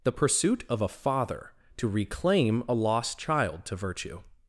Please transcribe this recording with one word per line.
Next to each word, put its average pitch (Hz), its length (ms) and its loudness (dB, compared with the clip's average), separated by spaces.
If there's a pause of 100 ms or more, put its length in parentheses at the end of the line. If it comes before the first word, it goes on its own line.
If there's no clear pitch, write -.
The 170 80 2
pursuit 180 560 2
of 113 140 -2
a 101 60 0
father - 640 -4 (240)
to 123 100 -2
reclaim 113 800 2
a 123 60 0
lost 110 440 0
child 98 480 -2
to 101 100 -6
virtue. 90 460 -8 (280)